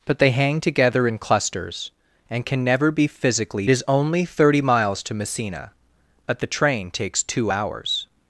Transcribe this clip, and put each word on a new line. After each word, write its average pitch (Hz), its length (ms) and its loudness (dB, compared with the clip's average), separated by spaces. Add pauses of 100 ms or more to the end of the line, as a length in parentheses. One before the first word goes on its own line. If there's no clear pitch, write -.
But 143 140 -2
they 139 120 6
hang 139 300 0
together 127 460 2
in 113 100 0
clusters, - 720 -2 (380)
and 120 160 -6
can 131 180 -2
never 131 280 2
be 151 160 2
physically 110 640 -2
is 127 180 2
only 151 380 0
thirty 147 360 4
miles 113 420 2
to - 120 -8
Messina, 101 580 -8 (540)
but - 120 -4
the - 80 -2
train 117 440 0
takes - 320 -4
two 110 280 -2
hours. 95 580 -4 (240)